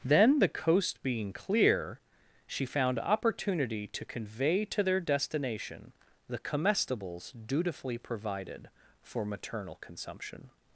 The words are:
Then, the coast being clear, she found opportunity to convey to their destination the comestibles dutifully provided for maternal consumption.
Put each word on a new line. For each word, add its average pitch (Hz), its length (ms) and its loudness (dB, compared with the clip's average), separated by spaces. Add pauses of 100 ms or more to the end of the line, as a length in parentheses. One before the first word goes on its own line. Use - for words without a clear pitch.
Then, 208 360 8
the 202 80 6
coast - 560 0
being 113 280 0
clear, 110 680 2 (480)
she - 180 -2
found 127 340 2
opportunity 156 880 0
to - 180 -8
convey 127 600 0
to - 180 -2
their 185 160 2
destination 143 920 -2 (340)
the 123 120 -4
comestibles 127 960 -2 (120)
dutifully 135 520 -2
provided 101 720 -6 (340)
for 113 220 -2
maternal 101 560 -6
consumption. - 680 -12 (260)